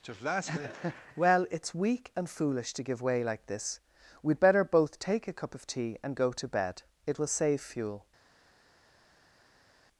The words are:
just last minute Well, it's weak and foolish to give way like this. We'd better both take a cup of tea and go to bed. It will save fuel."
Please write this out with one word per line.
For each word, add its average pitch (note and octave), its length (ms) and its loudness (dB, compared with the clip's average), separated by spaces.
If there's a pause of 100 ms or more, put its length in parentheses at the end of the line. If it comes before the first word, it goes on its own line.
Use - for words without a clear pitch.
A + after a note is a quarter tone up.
just G#2+ 200 -14
last E3 320 -4
minute C#3+ 220 -6 (400)
Well, F3+ 360 6
it's - 240 -6
weak G#3+ 400 0
and F3+ 140 -4
foolish C#3 440 -2
to C#3 100 -6
give B2 180 -4
way B2 220 2
like A2 220 -4
this. - 340 -6 (440)
We'd D3+ 160 2
better F#3+ 240 8
both D#3+ 360 4
take G#3+ 280 -2
a F#3+ 60 -8
cup - 220 -8
of - 120 -14
tea A#2 360 -4
and C#3 120 -6
go B2+ 160 2
to B2+ 160 -8
bed. F#2+ 360 -2 (220)
It D3 140 -2
will D3 80 0
save D3 340 2
fuel." G#2 460 -6 (1900)